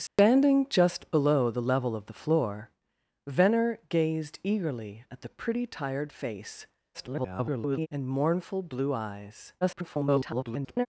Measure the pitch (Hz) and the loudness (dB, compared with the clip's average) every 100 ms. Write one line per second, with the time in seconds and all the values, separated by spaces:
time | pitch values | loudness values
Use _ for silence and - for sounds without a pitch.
0 | - - 208 262 277 277 269 - 175 - | -2 4 6 6 6 4 2 4 2 0
1 | - 160 143 147 120 117 120 131 123 110 | -2 2 4 4 2 0 0 0 0 -4
2 | 104 - - 160 110 101 117 _ _ _ | -8 -10 0 2 2 -4 -12 _ _ _
3 | _ _ - 135 190 226 233 226 _ 170 | _ _ -6 2 4 4 0 -2 _ 0
4 | 160 160 156 - 196 214 165 120 107 107 | 2 0 -6 -6 -2 0 -2 -4 -8 -12
5 | - 127 - - - 233 240 - 139 135 | -16 -14 -14 -6 -4 -4 -6 -6 -4 -4
6 | 147 - 127 101 107 - - _ _ - | -6 -6 -6 -6 -10 -16 -20 _ _ -16
7 | - 135 123 92 120 127 143 139 160 143 | -8 -6 -4 -4 -2 -2 -2 -2 -4 -4
8 | 127 135 151 175 - 190 180 127 139 123 | -4 0 2 0 -2 -8 -6 -4 -2 -2
9 | 107 101 101 - - _ 185 - 175 147 | -4 -8 -14 -18 -20 _ -2 -2 -6 -2
10 | 143 139 127 127 123 120 135 - | 2 2 2 -4 -4 -6 -4 -4